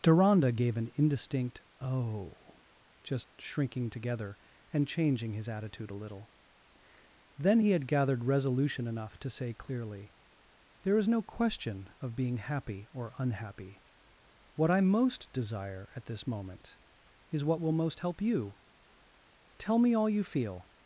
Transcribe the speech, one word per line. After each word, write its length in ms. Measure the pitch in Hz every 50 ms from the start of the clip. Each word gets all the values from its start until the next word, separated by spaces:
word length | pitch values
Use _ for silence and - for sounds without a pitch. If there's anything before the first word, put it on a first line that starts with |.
| -
Deronda 480 | 165 160 170 190 202 208 185 139 127
gave 260 | 120 113 123 120 110
an 120 | 117 113 117 -
indistinct 680 | - 147 151 143 127 - - 139 131 123 123 - - - _ _ _
"Oh," 760 | 131 131 131 131 120 113 110 104 92 82 - - - - - - _ _ _ _ _ _ _ _ -
just 260 | - 139 117 - _ _ -
shrinking 520 | - - - 151 143 127 - 127 123 113
together 480 | - 117 110 120 120 110 110 98 101 _ - - - - _ - -
and 140 | 151 143
changing 460 | - - 170 160 151 135 110 120 110 104
his 140 | 110 107
attitude 440 | 117 110 107 107 107 - - 110 101
a 100 | 101 101
little. 300 | 104 107 104 98 110 _ _ _ _ _ _ _ _ _ _ _ _ - - - - _ - _ _ _ _
Then 220 | - 139 190 220
he 140 | 233 214 208
had 140 | 190 165 135
gathered 380 | 127 151 143 139 131 135 120 117
resolution 640 | 127 139 139 135 139 127 127 143 143 - - 120
enough 300 | 117 113 113 110 107 - -
to 100 | - 131
say 220 | - - 131 120
clearly, 640 | 113 - - - 131 120 117 107 104 98 101 - _ _ - _ - _ _ - _ _ _ _ - - -
"There 140 | 190 202
is 120 | 220 202 208
no 120 | 233 233
question 680 | - - - - 233 226 - - - 120 101 95 98 - - -
of 160 | - 123 117
being 220 | 123 127 123 123
happy 500 | 117 101 - 147 139 - - 101 95 104 - -
or 180 | 135 120 110 -
unhappy. 640 | - 131 127 110 95 110 104 98 - 98 92 98 - _ - _ _ _ - - _ _ - _ _ _ - -
What 140 | 147 156 160
I 100 | 180 196
most 500 | 190 185 196 220 254 254 - - - - -
desire 560 | 131 117 104 110 101 98 98 95 95 98 - -
at 100 | 127 -
this 200 | - 117 104 -
moment 520 | 123 113 104 98 92 90 - - - - - - _ _ _ _ - _ _ - _
is 140 | 160 151 143
what 160 | 151 165 165
will 140 | 165 160
most 280 | 160 160 160 165 - -
help 220 | - 175 170 -
you. 360 | 202 226 233 151 107 98 101 - - _ _ _ - _ - - - _ _ _ _ _ _ _ _ _ -
Tell 220 | - - 202 226 233
me 160 | 240 240 233
all 160 | 220 214 220
you 120 | 208 208
feel 460 | 190 - - 139 120 104 92 90 - - _ _ _